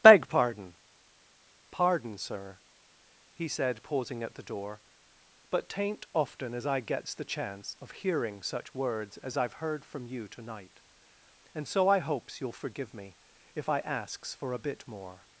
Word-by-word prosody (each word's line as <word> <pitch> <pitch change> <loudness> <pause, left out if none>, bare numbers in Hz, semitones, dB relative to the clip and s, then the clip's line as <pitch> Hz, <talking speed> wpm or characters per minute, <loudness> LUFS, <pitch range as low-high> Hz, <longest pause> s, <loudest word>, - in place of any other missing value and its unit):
"Beg 220 - +16
pardon 105 -7 +2 1.0
pardon, 175 - +3
sir," 95 -1 -6 0.8
he 165 - -2
said, 125 -5 0
pausing 130 -4 -2
at 115 - -5
the - - -11
door, 105 +1 -7 0.7
"but - - +1
'tain't 200 +1 -2
often 130 -5 0
as 120 - -4
I 140 -2 +3
gets 120 - -2
the - - -6
chance 100 0 -4
of 140 - -13
hearing 120 - -1
such 120 +6 -4
words 110 -6 -2
as 130 -2 -6
I've 125 +4 0
heard 155 -3 -2
from 130 -5 -8
you 120 -3 -6
to 120 - -13
night, 110 -5 -11 0.7
and 150 -2 -5
so 190 -1 +5
I 200 0 +9
hopes 150 -7 -3
you'll 130 -3 -2
forgive 130 -1 -7
me 100 -4 -12 0.4
if - - -4
I - - +5
asks - - -4
for 125 - -4
a 125 - -2
bit 140 +4 -5
more. 95 -5 -12
125 Hz, 170 wpm, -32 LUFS, 105-145 Hz, 1.0 s, Beg